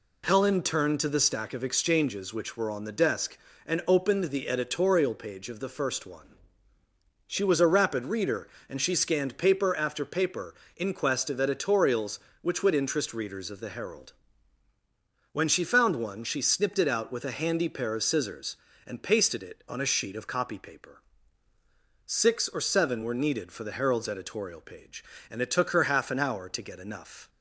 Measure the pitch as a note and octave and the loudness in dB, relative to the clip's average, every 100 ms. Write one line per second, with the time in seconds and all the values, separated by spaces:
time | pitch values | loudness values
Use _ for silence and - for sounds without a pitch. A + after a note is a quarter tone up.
0 | _ _ - G3 G3+ F#3+ - D#3+ D3 D3 | _ _ 4 4 6 2 0 0 2 0
1 | D3+ C#3+ - A#2 G#2+ B2+ B2 - E3+ E3 | 0 0 0 0 -4 -6 -2 -2 2 2
2 | C#3+ G2+ F#2+ A2 - - A2 G#2 G#2+ G#2+ | 2 -2 -6 -6 -6 -4 -4 -4 -6 2
3 | D#3+ G#2+ - - - - - E3 - F3+ | 2 2 -6 -8 -20 -20 -4 -2 4 4
4 | F#3 G3 E3 C3+ B2 B2 B2 - F#3+ F#3 | 4 0 0 -4 -2 -2 -2 0 4 4
5 | C3+ A2 A2 F#2+ G2 A2 B2+ - C3+ - | 4 0 -8 -10 -10 -8 -8 -4 -4 -4
6 | F#2+ E2 - - - _ _ _ _ _ | -8 -18 -20 -20 -20 _ _ _ _ _
7 | _ _ _ - G3 D#3 E3+ F#3+ G3 C3 | _ _ _ 0 4 6 8 8 4 2
8 | B2+ A3+ E3+ G#2 - - - C3+ - F3 | -2 0 0 -2 -6 -20 -10 -4 0 0
9 | - D3+ C#3 - F#3 F#3+ F#3+ F3+ D3+ - | 0 0 -2 2 4 4 2 0 -2 -4
10 | C#3 F3+ F#3 A2+ F2+ - - - F#3+ - | -4 -2 -2 -4 -10 -14 -20 -6 -4 0
11 | C#3 C3 - C3 C3+ C3+ - G3+ D#3 A#2 | 0 0 -2 0 0 0 2 4 4 2
12 | G#2 - - _ E3 E3+ G3 D3+ C3+ D3+ | -2 -10 -16 _ -4 2 2 2 0 -2
13 | - A#2 G#2 F#2+ F#2 G2 G#2+ A2 G2+ D2 | -4 -4 -6 -6 -10 -8 -8 -8 -8 -10
14 | C2+ _ _ _ _ _ _ _ _ _ | -18 _ _ _ _ _ _ _ _ _
15 | _ _ _ D3 D#3 F3+ F3 B3 A#3 C#3 | _ _ _ -2 2 2 4 4 4 2
16 | A2 G2 A#2 D3+ - - - G3 D3+ A#2 | -4 -6 -6 -2 0 0 0 2 2 2
17 | A2+ B2 C3+ A#2+ D#3+ E3 E3+ - A#2 A2 | -2 -4 -6 -2 -2 0 -2 -2 -2 -2
18 | - D#3+ A2 D2 - - _ - - A#2 | 2 0 0 -6 -10 -12 _ -20 -14 -12
19 | - - - A2+ F2+ - - B2 C3+ - | 2 2 4 -2 -8 -16 -10 -4 -2 -2
20 | G2 G2+ - B2+ B2+ G#2 - D#2+ - - | -2 -8 -4 -2 -2 -6 -12 -18 -20 -20
21 | _ _ _ _ _ _ _ _ _ _ | _ _ _ _ _ _ _ _ _ _
22 | - - A3+ A3+ - D#3+ - G3 D3+ A#2 | -8 2 4 4 -4 -4 0 2 2 0
23 | A2 A#2+ D3 A#2+ F2 - G#2+ G2 C3+ A#2+ | -2 0 0 0 -6 -10 -8 0 2 2
24 | G#2+ G2 F#2 A2 F#2+ E2 - E2+ - - | 0 -6 -6 -8 -8 -10 -16 -18 -16 -18
25 | - - - A2+ B2 - F3 F3+ B2+ C#3+ | -18 -20 -12 -4 0 2 4 2 4 2
26 | - C3 C#3 G#2 F#2 - F#2+ F2+ G2 G2 | 0 -2 0 -2 -6 -8 -10 -12 -10 -10
27 | - - - _ | -12 -20 -20 _